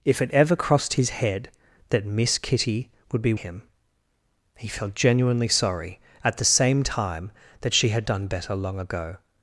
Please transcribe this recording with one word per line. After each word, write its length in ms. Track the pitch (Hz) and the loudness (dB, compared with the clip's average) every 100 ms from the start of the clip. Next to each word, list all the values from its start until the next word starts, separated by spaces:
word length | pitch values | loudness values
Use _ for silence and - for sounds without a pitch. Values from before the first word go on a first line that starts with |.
If 180 | 151 127 | 2 2
it 100 | 123 | 2
ever 240 | 143 151 | 4 4
crossed 400 | 175 - 143 - | 4 4 2 2
his 160 | - 123 | 0 0
head 400 | - 113 95 - _ _ _ _ | 0 -2 -2 -8 _ _ _ _
that 160 | 120 104 | -2 0
Miss 320 | 104 117 - | 0 0 -2
Kitty 520 | - 127 - 110 127 _ _ | -2 -2 0 -2 -6 _ _
would 100 | 123 | -2
be 120 | 117 | 0
him, 300 | 110 92 92 - _ _ _ _ _ _ _ _ | 0 -6 -14 -18 _ _ _ _ _ _ _ _
he 120 | - 107 | -14 -10
felt 280 | - 101 | -6 -6
genuinely 520 | - 123 123 123 120 117 | 2 4 4 2 0 0
sorry 520 | - 104 90 82 - _ _ | 0 0 -2 -8 -14 _ _
at 140 | 117 - | -2 0
the 80 | |
same 380 | 113 - 131 135 | 0 2 4 2
time 480 | 135 - 101 80 92 - - - | 0 -2 -4 -4 -10 -16 -20 -8
that 120 | 123 | -2
she 160 | - 120 | 0 2
had 180 | 113 | 0
done 220 | 107 98 98 | -2 -4 -2
better 280 | 92 - | -6 -4
long 240 | 98 95 95 | -4 -4 -6
ago. 380 | 92 90 82 95 _ _ | -6 -6 -8 -12 _ _